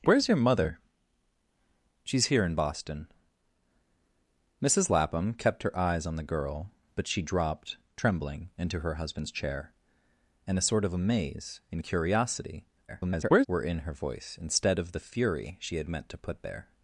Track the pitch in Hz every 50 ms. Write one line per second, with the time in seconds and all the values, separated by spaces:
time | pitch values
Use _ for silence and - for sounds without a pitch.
0 | - 156 214 285 269 - 220 143 117 127 127 - 80 78 - - _ _ _ _
1 | _ _ _ _ _ _ _ _ _ _ _ _ _ _ _ _ _ _ _ _
2 | _ - - 131 117 - 147 117 98 87 80 78 76 73 73 - - - 76 76
3 | 78 - _ _ _ _ _ _ _ _ _ _ _ _ _ _ _ _ _ _
4 | _ _ _ _ _ _ _ _ _ _ _ _ - 139 - 196 185 - 95 80
5 | 78 - - 82 90 107 117 - - 117 104 - - 110 - 92 92 87 85 82
6 | 78 85 80 80 78 67 82 76 71 71 73 76 90 101 _ _ _ _ _ -
7 | 85 - - 101 82 76 95 87 82 78 78 - - - - _ _ _ _ -
8 | - 117 95 80 73 71 71 - 85 - _ - 87 90 - 82 80 85 78 80
9 | 82 78 - - 78 - - - - 73 69 69 71 - _ _ _ _ _ _
10 | _ _ _ _ _ _ _ _ _ - 95 92 - - 113 107 101 92 87 90
11 | 90 104 120 110 80 67 - - - - - - _ _ - 82 - - 98 87
12 | 80 85 101 110 123 123 - - - - 78 80 - _ _ _ _ - - -
13 | 92 90 90 82 - - 170 226 269 - 90 85 - 80 87 80 73 82 71 -
14 | - 69 58 - - - - - 85 80 - - - 98 92 - 87 87 - 92
15 | - - - 117 123 110 82 67 53 - 90 _ - - 90 80 73 78 82 73
16 | - _ - - - - 78 - - - 50 - - _ _ _